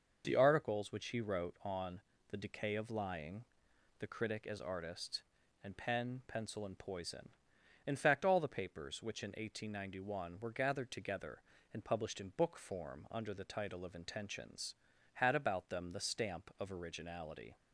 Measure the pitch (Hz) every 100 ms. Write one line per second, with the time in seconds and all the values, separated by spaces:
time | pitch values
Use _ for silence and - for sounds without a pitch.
0 | _ _ 143 120 139 156 - 104 101 107
1 | - 120 104 92 87 - 101 95 92 92
2 | _ _ - 101 104 - 107 104 110 110
3 | 98 87 76 101 123 _ _ _ _ _
4 | 104 - 113 107 - 104 71 90 82 90
5 | - - _ _ _ _ 101 95 - 120
6 | 123 127 - 117 107 - 101 95 - 90
7 | 82 - - - _ _ - - - 139
8 | 156 143 190 185 151 - 92 82 69 -
9 | 110 - 104 95 110 - 110 104 98 95
10 | 98 101 85 90 117 113 135 139 123 -
11 | - 95 78 - - - _ 117 - 113
12 | 110 - 98 - 165 - - 95 73 67
13 | - 113 107 95 95 - 101 90 90 87
14 | 87 110 101 - 57 - - - _ _
15 | - - 127 147 135 92 - 90 87 92
16 | - - 107 85 - - 98 92 85 82
17 | 85 87 80 73 55 - _